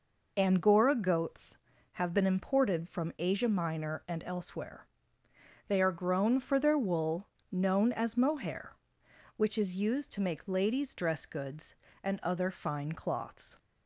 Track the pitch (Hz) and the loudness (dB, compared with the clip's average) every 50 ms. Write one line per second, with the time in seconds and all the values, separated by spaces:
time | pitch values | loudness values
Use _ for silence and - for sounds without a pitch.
0 | _ _ _ _ _ _ _ 202 190 185 185 180 - 208 208 208 226 269 294 240 | _ _ _ _ _ _ _ 0 4 4 4 6 6 6 6 6 6 4 2 2
1 | 185 185 170 165 165 - - - - - - _ _ _ _ _ _ _ _ - | 2 2 2 2 0 -4 -6 -12 -14 -14 -16 _ _ _ _ _ _ _ _ -4
2 | 180 175 170 202 190 190 185 190 - - - 269 269 208 185 160 165 - - 185 | -4 0 2 2 2 2 2 0 -2 0 2 2 4 2 0 -2 -4 -6 -4 -4
3 | 160 165 - - 175 180 196 190 240 233 208 185 170 160 160 160 156 151 156 - | -4 -4 -4 -2 0 0 0 0 0 0 0 0 -2 -2 -4 -4 -4 -6 -6 -8
4 | _ - 170 165 - - 180 180 170 - - 165 117 - - - - _ _ _ | _ -6 -8 -6 -6 -6 -6 -6 -8 -8 -8 -10 -10 -10 -12 -18 -20 _ _ _
5 | _ _ _ _ _ _ _ - - - - - _ - 202 185 190 190 175 170 | _ _ _ _ _ _ _ -20 -20 -20 -20 -20 _ -2 2 2 2 2 0 0
6 | 180 180 180 185 202 226 247 262 - - 277 269 269 302 302 302 240 185 175 160 | 0 0 2 4 4 4 2 2 2 2 0 4 4 4 2 2 2 0 0 0
7 | 160 160 160 180 - _ _ _ _ _ - 180 190 190 190 196 214 240 247 - | 0 0 -2 -2 -6 _ _ _ _ _ -2 0 2 2 4 4 4 2 2 0
8 | 233 233 - 240 247 285 320 277 220 170 135 - - - - _ _ _ _ _ | -2 0 2 2 2 2 2 -2 -4 -6 -6 -8 -12 -16 -20 _ _ _ _ _
9 | _ _ - - - - _ - 214 214 - 220 208 185 180 185 208 214 247 285 | _ _ -20 -20 -20 -20 _ 0 0 0 2 0 -2 -2 0 -2 0 0 0 -2
10 | 285 - - 202 196 180 160 - - - 185 185 196 214 240 269 285 - - - | -4 -6 -4 -2 -2 -2 -2 -4 -4 -2 0 2 2 2 2 0 -4 -4 -4 -2
11 | 180 165 160 - - - - 147 139 139 143 156 - - - _ _ - - _ | -2 0 0 -2 -6 -8 -6 -6 -6 -6 -8 -10 -14 -16 -18 _ _ -20 -20 _
12 | - 196 196 190 - 175 180 165 180 185 - - - 170 147 147 143 151 160 - | -4 -4 -4 -2 -2 -2 0 0 -2 -2 -2 -4 -4 -4 -4 -2 -4 -4 -6 -4
13 | - 175 139 117 113 - - - - - - - _ _ _ _ _ | -4 -4 -2 -2 -4 -8 -12 -16 -16 -16 -18 -20 _ _ _ _ _